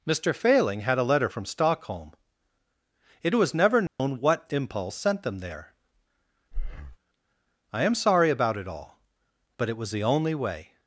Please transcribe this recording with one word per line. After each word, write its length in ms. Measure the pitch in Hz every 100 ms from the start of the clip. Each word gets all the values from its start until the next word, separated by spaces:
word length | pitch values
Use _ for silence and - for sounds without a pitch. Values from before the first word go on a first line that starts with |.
Mister 280 | - 156 175
Failing 480 | 143 233 269 127 101
had 160 | 104 127
a 60 |
letter 260 | 123 143 120
from 180 | -
Stockholm. 680 | 95 - 160 160 - 87 80 _ _ _ _ _ _ _ _ _ _ _
It 140 | 170
was 180 | 233 170
never 280 | 160 202 233
known 400 | 185 - 135 131
what 320 | 143 165 -
impulse 420 | 143 131 104 92
sent 280 | - 202 196
them 160 | 127 95
there. 360 | 90 78 - _ _ _ _ _ _ _ _ - - - - - _ _ _ _ _ _ _
"I 100 | 107
am 120 | 180 233
sorry 340 | 214 180 165
about 260 | 127 117 104
it 100 | 92
all, 360 | 80 - _ _ _ _ _ _ -
but 100 | 113
it 80 | 113
was 160 | 107
the 120 | 104
only 320 | 107 147 160 156
way." 380 | 113 80 - _